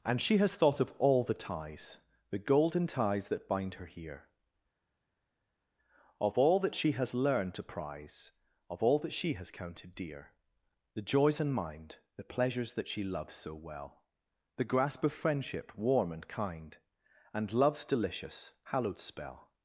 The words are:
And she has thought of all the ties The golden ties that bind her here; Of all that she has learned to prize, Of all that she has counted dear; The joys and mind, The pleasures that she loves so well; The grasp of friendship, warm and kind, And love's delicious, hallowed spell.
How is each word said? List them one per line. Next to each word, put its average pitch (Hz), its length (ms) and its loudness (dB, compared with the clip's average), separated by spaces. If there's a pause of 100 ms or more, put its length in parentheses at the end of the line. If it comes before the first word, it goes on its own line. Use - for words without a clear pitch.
And 120 160 0
she - 180 4
has 196 180 4
thought 143 240 4
of 127 180 0
all 131 260 8
the 117 100 0
ties 78 640 -6 (340)
The 101 80 -2
golden 160 480 2
ties 101 420 0
that - 180 -2
bind 95 280 -2
her 92 100 -12
here; 80 440 -12 (1900)
Of 104 160 2
all 160 240 6
that 196 140 0
she 156 180 2
has 123 220 0
learned 123 400 0
to - 80 -6
prize, 76 720 -8 (360)
Of 87 140 -4
all 127 160 6
that 147 140 -4
she 160 220 0
has 92 160 -8
counted 90 440 -10
dear; 76 400 -10 (600)
The 104 140 -6
joys 147 320 4
and 147 140 0
mind, 80 460 -6 (180)
The 101 60 -14
pleasures 123 500 -2
that 107 140 -4
she - 160 -4
loves 87 320 -4
so - 180 -8
well; 78 520 -12 (520)
The 127 80 0
grasp 127 380 2
of 147 100 2
friendship, - 640 -4
warm 107 340 2
and 80 160 -10
kind, 82 520 -8 (520)
And 107 220 -2
love's 139 320 4
delicious, - 680 -4 (100)
hallowed 113 360 -2
spell. - 520 -10 (140)